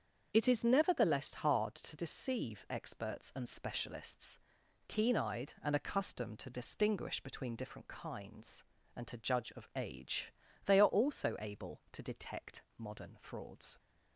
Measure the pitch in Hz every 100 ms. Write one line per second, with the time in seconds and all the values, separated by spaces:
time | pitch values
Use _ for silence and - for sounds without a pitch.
0 | _ _ _ 220 254 247 233 254 311 339
1 | 185 143 - - 156 120 110 - - -
2 | 127 - - 254 123 110 - 123 - -
3 | 110 - - 135 120 - 110 - - 80
4 | - - - - _ _ _ _ - -
5 | 226 196 110 107 139 - 147 143 - 196
6 | 196 - 107 107 127 123 - - 208 214
7 | 110 - - - 127 117 - - - -
8 | 165 117 98 - - - - _ _ -
9 | 117 113 - 123 - - - 135 107 64
10 | - - - _ _ _ - 196 160 196
11 | 277 - 120 107 107 104 92 76 _ -
12 | 127 120 - - - - _ - 110 107
13 | 95 107 - 117 - 101 - - _ _
14 | _